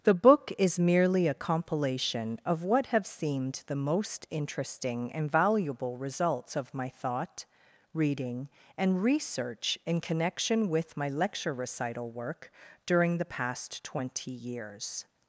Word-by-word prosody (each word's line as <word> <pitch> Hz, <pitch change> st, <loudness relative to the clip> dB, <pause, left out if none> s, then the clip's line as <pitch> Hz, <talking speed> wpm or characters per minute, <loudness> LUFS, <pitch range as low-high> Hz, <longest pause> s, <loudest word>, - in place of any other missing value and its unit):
The 210 Hz, -2 st, +7 dB
book 270 Hz, +9 st, +9 dB
is 185 Hz, -3 st, +3 dB
merely 180 Hz, 0 st, +5 dB
a 140 Hz, -, +1 dB
compilation 130 Hz, -8 st, -1 dB
of 170 Hz, -1 st, 0 dB
what 245 Hz, +8 st, +3 dB
have 225 Hz, -5 st, +2 dB
seemed 140 Hz, -9 st, -3 dB
the 145 Hz, -, -3 dB
most 155 Hz, +10 st, -1 dB
interesting 130 Hz, -5 st, -4 dB
and 155 Hz, -2 st, -3 dB
valuable 150 Hz, -, +2 dB
results 135 Hz, +1 st, -2 dB
of 145 Hz, -3 st, -4 dB
my 130 Hz, -2 st, -4 dB
thought, 130 Hz, -1 st, -5 dB, 0.5 s
reading, 140 Hz, -4 st, -1 dB, 0.3 s
and 190 Hz, 0 st, +2 dB
research 225 Hz, -, 0 dB
in 165 Hz, +1 st, +1 dB
connection 180 Hz, +7 st, +1 dB
with 160 Hz, 0 st, -1 dB
my 145 Hz, -1 st, -2 dB
Lecture 170 Hz, +1 st, -1 dB
Recital 120 Hz, -2 st, -5 dB
work 120 Hz, +7 st, -9 dB, 0.4 s
during 175 Hz, -1 st, +4 dB
the 175 Hz, -, -2 dB
past 125 Hz, -5 st, -5 dB
twenty 130 Hz, 0 st, -5 dB
years. 120 Hz, -4 st, -7 dB
150 Hz, 135 wpm, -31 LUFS, 130-175 Hz, 0.5 s, book